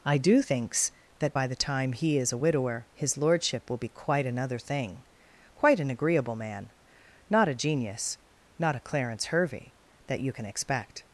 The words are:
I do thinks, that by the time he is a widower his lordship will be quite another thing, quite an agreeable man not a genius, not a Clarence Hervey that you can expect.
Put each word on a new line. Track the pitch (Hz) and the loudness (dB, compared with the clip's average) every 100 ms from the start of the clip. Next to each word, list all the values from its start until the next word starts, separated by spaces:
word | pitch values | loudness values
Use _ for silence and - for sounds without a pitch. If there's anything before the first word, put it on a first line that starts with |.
I | 143 147 | 2 2
do | 143 254 | 6 6
thinks, | 269 123 113 - - - - - | 4 -2 0 0 -2 -4 -20 -4
that | 147 | -2
by | 139 131 | 0 -2
the | 127 | -2
time | - 135 131 | -2 0 0
he | 123 160 147 | 0 2 2
is | 123 | 0
a | 123 | 0
widower | 156 151 127 117 - | 2 2 0 -4 -8
his | - 143 - | -6 -4 0
lordship | 147 170 - 120 - | 2 2 0 -6 -6
will | 123 | -6
be | 117 | -6
quite | - - 143 131 | -6 0 0 0
another | 123 131 123 | -2 -4 -6
thing, | - 143 110 87 - _ - - - | -4 -4 -4 -10 -20 _ -20 -20 -20
quite | - 294 247 | 2 4 4
an | 139 | 0
agreeable | 120 151 165 120 | 0 2 2 0
man | 113 110 101 101 - - - - - - | -6 -8 -10 -12 -20 -20 -20 -20 -20 0
not | 214 196 | 4 4
a | |
genius, | 123 147 147 110 107 - - _ _ _ - | 2 0 0 -2 -6 -8 -8 _ _ _ -2
not | 165 135 | -2 -2
a | |
Clarence | - 147 120 110 | -4 -2 -2 -4
Hervey | - 165 175 - - _ _ _ - | -2 0 0 -4 -14 _ _ _ -6
that | 135 | -4
you | 135 | -4
can | - | -4
expect. | 104 - - 131 101 - - | -8 -8 -4 -4 -4 -16 -18